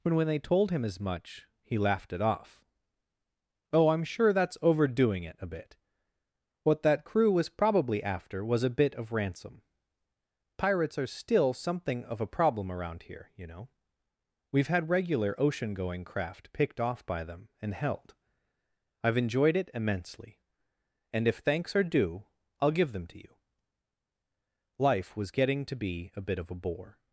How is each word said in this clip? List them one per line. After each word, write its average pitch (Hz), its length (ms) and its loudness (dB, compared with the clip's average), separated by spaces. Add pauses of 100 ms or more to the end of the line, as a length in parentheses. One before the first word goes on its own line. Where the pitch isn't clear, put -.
But 170 100 2
when 160 140 2
they 156 120 0
told 185 320 2
him 151 120 0
as 95 160 -4
much, 92 480 -6 (140)
he - 160 -4
laughed 101 360 0
it 87 80 -4
off. - 440 -2 (1040)
"Oh, 156 180 6
I'm 160 140 2
sure 214 300 2
that's 185 280 0
overdoing 131 640 4
it 82 160 -12
a 90 80 -8
bit. 82 300 -12 (880)
What 151 200 2
that 151 220 2
crew 220 260 2
was 175 180 2
probably 160 540 2
after 95 400 -4
was 117 200 2
a 127 60 2
bit 135 260 2
of 113 160 -8
ransom. 101 520 -4 (920)
Pirates 185 400 0
are 139 100 -2
still 151 460 2
something 147 520 -4
of 110 160 -6
a 107 60 -2
problem 110 440 0
around 87 320 -6
here, - 320 -16
you 87 120 -14
know. 87 220 -14 (800)
We've 139 160 2
had 165 220 -2
regular 170 500 0
ocean 123 360 0
going 90 300 -6
craft - 480 -8
picked - 280 -2
off 120 240 -4
by 82 180 -4
them 85 260 -14 (120)
and 104 120 -6
held. - 420 -6 (880)
I've 117 140 2
enjoyed 127 380 2
it 185 180 -2
immensely, 107 680 -4 (720)
and 113 140 2
if 113 120 2
thanks 160 360 -2
are 196 80 2
due, 104 420 0 (340)
I'll 147 140 2
give 160 180 0
them 90 180 -8
to - 100 -20
you. - 180 -20 (1400)
Life 127 360 0
was 104 160 -4
getting 135 360 0
to 135 100 -8
be 90 400 -6
a 101 40 -8
bit 95 180 -4
of 85 120 -10
a 95 40 -6
bore." 90 440 -8 (140)